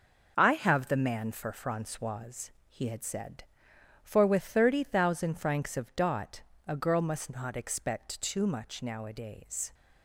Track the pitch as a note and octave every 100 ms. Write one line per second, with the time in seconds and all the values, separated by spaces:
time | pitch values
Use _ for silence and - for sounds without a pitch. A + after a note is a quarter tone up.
0 | _ _ _ - G3 D#4 G3+ C#3+ B2+ C3+
1 | C3 A2+ A2 - A2+ - C3 - A2 -
2 | A2+ G#2 A#2 - - _ _ - B2 A2+
3 | - G#2 G#2 - - _ _ - - -
4 | - G#3+ G3+ G3 - A3 A#3 C#4 C#4 G3+
5 | F3 E3+ E3+ D#3+ D#3 D3 C#3+ - A#2 -
6 | F3 B2 F#2 - - - - D3 E3 E3+
7 | E3 D3+ - B2+ B2+ A#2+ - - - A2+
8 | - - - G3 G#3 B2 A2+ - B2 A2
9 | G#2+ A2 A2 - - - - - _ _